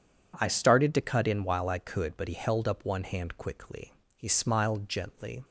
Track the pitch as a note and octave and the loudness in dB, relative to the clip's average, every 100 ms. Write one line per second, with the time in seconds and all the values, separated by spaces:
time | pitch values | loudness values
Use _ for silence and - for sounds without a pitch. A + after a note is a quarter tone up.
0 | _ _ _ - G#2 - B2+ B2 D3 D3+ | _ _ _ -4 -2 4 6 8 6 2
1 | - A#2+ A2 G#2 F#2 F2+ F2+ F#2 - G2+ | 0 0 2 0 0 0 0 -4 -4 -4
2 | D#2+ - - E2 - A2+ A2 G2+ - F#2 | -4 -4 -8 -4 -2 0 0 -2 -2 -4
3 | F#2 F#2 E2+ - - - - - - _ | -4 -6 -6 -6 -8 -10 -14 -14 -14 _
4 | _ _ A2 - - A2 G#2+ G#2+ G2+ - | _ _ -2 0 2 2 2 0 -2 -4
5 | F2+ _ G#2+ A#2+ C3+ | -6 _ -10 -10 -12